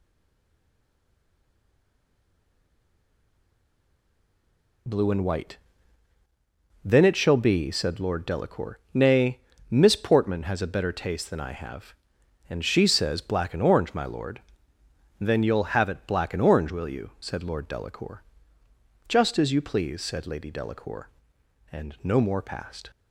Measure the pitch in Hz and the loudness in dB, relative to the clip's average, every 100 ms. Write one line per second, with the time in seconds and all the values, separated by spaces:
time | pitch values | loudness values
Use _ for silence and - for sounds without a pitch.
0 | _ _ _ _ _ _ _ _ _ _ | _ _ _ _ _ _ _ _ _ _
1 | _ _ _ _ _ _ _ _ _ _ | _ _ _ _ _ _ _ _ _ _
2 | _ _ _ _ _ _ _ _ _ _ | _ _ _ _ _ _ _ _ _ _
3 | _ _ _ _ _ _ _ _ _ _ | _ _ _ _ _ _ _ _ _ _
4 | _ _ _ _ _ _ _ _ - 104 | _ _ _ _ _ _ _ _ -4 0
5 | 104 101 92 80 - - _ _ _ _ | 2 2 0 -2 -6 -20 _ _ _ _
6 | _ _ _ _ _ _ _ _ 101 123 | _ _ _ _ _ _ _ _ 4 6
7 | 190 185 - 135 113 92 69 - 95 85 | 6 4 4 4 4 2 -2 -2 -4 -2
8 | 95 85 82 85 - - - - _ 131 | -4 -4 -4 -6 -6 -10 -12 -12 _ 2
9 | 135 131 127 127 _ _ - 120 196 - | 4 6 2 -2 _ _ 0 6 6 6
10 | - 151 101 87 80 92 90 98 90 85 | 4 4 4 -6 -4 -4 -2 -2 -2 -4
11 | 98 85 - 80 65 69 60 62 - _ | -6 -6 -8 -8 -8 -10 -12 -14 -18 _
12 | _ _ _ _ _ 87 - - 202 - | _ _ _ _ _ -6 0 2 4 2
13 | 76 76 - 95 85 82 139 170 87 82 | 0 -4 -4 -4 -2 0 2 2 2 -6
14 | 67 58 58 107 _ _ _ _ _ _ | -8 -8 -12 -14 _ _ _ _ _ _
15 | _ _ 104 113 110 110 101 120 101 92 | _ _ 0 2 2 2 2 0 0 -4
16 | - 95 82 92 151 151 78 87 80 67 | -2 -2 -2 0 4 4 2 -4 -6 -8
17 | 52 - - 90 85 78 71 62 50 - | -12 -14 -8 -8 -6 -8 -8 -10 -10 -12
18 | - - _ _ _ _ _ _ _ _ | -14 -14 _ _ _ _ _ _ _ _
19 | - 156 233 - 143 139 - 107 78 82 | 0 2 2 2 2 0 0 -4 -4 -6
20 | - 82 85 78 76 78 57 - - - | -8 -8 -8 -10 -10 -10 -10 -10 -12 -14
21 | - _ _ _ _ _ _ 80 76 - | -14 _ _ _ _ _ _ -12 -12 -8
22 | 87 120 107 95 - - - - - _ | 0 2 2 -2 -6 -14 -14 -18 -20 _
23 | _ | _